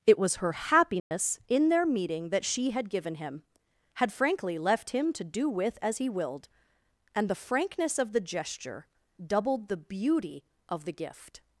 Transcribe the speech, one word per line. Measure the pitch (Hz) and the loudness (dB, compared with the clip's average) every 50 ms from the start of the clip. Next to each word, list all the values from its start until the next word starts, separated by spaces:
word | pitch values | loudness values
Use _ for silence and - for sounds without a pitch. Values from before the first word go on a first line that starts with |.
| _ | _
It | - 214 | 6 6
was | - 190 180 - | 6 6 0 0
her | - 190 170 156 | 0 -2 -2 -2
happiness | - - - 302 330 339 - 208 180 _ _ 160 190 - - - - - | -4 -2 4 6 6 6 4 0 -4 _ _ -4 -2 -2 -2 -4 -6 -2
in | _ 247 277 302 320 | _ 4 4 6 6
their | 330 339 349 | 6 4 4
meeting | 330 262 202 180 165 160 160 165 170 | 2 2 0 0 -2 -2 -4 -2 0
that | 185 190 - | -2 0 0
she | - - 247 254 269 | 0 -2 0 0 0
had | 214 262 247 196 | 0 -2 -4 -2
given | - 185 160 165 165 | -4 -4 -4 -4 -6
him, | 147 156 143 135 156 _ _ _ _ _ _ _ _ _ _ _ | -6 -6 -8 -8 -10 _ _ _ _ _ _ _ _ _ _ _
had | - 254 214 | 0 0 0
frankly | - - 254 254 - - - 185 170 | 2 0 2 2 2 0 -2 -4 -4
left | 160 156 185 220 220 - - | 0 2 2 2 2 0 -4
him | - 247 294 330 - | -2 0 0 0 -2
to | - 185 | -4 -8
do | 165 - 214 285 | -6 -4 -2 -2
with | 311 220 180 185 226 - - | 0 0 0 -2 -2 -2 -2
as | - 214 220 - | -4 -4 -2 -2
he | 262 262 | -4 -4
willed; | 208 180 160 131 131 139 - _ _ _ _ _ _ _ _ _ _ _ _ _ _ | -2 -2 -4 -4 -6 -8 -12 _ _ _ _ _ _ _ _ _ _ _ _ _ _
and | 208 214 190 | -2 0 0
the | 185 | -2
frankness | - - - 247 269 359 392 - - 330 302 - - | -4 -2 -2 -2 0 0 -2 -2 -2 -2 0 0 0
of | 254 214 | -2 0
the | 208 233 | 0 -2
gesture | 185 - 180 170 151 - - - - 131 101 123 - _ _ _ _ _ _ - 175 | -2 -2 -6 -6 -6 -6 -10 -10 -10 -12 -12 -12 -16 _ _ _ _ _ _ -18 -4
doubled | 156 202 208 208 269 262 247 214 202 | 0 0 0 2 2 -2 -2 -2 -6
the | 202 | -6
beauty | 165 151 _ 196 190 214 285 320 320 202 151 143 143 _ _ _ _ _ | -6 -6 _ -8 -4 0 0 0 0 -2 -6 -12 -14 _ _ _ _ _
of | - 175 160 147 | -8 -8 -6 -6
the | 170 156 | -10 -8
gift. | - 160 139 127 - - - - - _ _ _ _ | -6 -8 -10 -10 -16 -20 -20 -20 -20 _ _ _ _